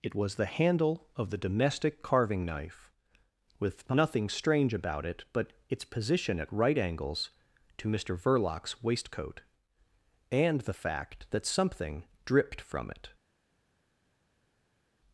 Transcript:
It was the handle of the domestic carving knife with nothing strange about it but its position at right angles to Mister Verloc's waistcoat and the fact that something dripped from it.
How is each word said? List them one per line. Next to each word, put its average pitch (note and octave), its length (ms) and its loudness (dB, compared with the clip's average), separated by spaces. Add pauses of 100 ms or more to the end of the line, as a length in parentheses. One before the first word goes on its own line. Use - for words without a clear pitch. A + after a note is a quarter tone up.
It - 120 -4
was G2+ 200 0
the G#2 120 0
handle D#3+ 680 2
of G#2 140 -2
the G2+ 80 -4
domestic B2 640 0
carving G#2 440 2
knife D#2 460 -8 (680)
with - 300 -4
nothing C3 400 2
strange D3 440 2
about E2+ 300 -4
it E2+ 300 -6
but A2+ 180 -2 (160)
its - 160 -6
position A2+ 560 -2
at D#2 120 -6
right B2 260 4
angles D#2+ 520 -2 (480)
to A2 120 -2
Mister G#2+ 260 -2
Verloc's G2+ 680 0
waistcoat - 600 -4 (920)
and D3 300 2
the - 180 -6
fact - 520 -6
that G#2 140 -2
something E2 600 -2 (180)
dripped - 380 2
from A#1 280 -6
it. - 200 -16 (2000)